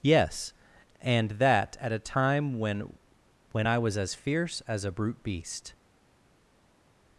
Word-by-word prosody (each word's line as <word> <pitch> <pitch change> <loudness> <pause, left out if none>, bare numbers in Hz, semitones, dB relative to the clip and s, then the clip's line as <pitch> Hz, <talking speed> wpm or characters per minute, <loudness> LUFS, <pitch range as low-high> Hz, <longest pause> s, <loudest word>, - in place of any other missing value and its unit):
Yes, 135 - +4 0.5
and 115 -3 +2
that 130 +5 +4
at 115 -4 -4
a 110 - -1
time 135 +2 +1
when 105 -1 -3 0.6
when 110 0 +1
I 115 +1 +4
was 110 -3 0
as 95 -3 -2
fierce 165 +4 -1
as 105 -3 -3
a 100 - -2
brute 110 +5 -4
beast. 90 -6 -7
115 Hz, 135 wpm, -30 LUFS, 105-135 Hz, 0.6 s, Yes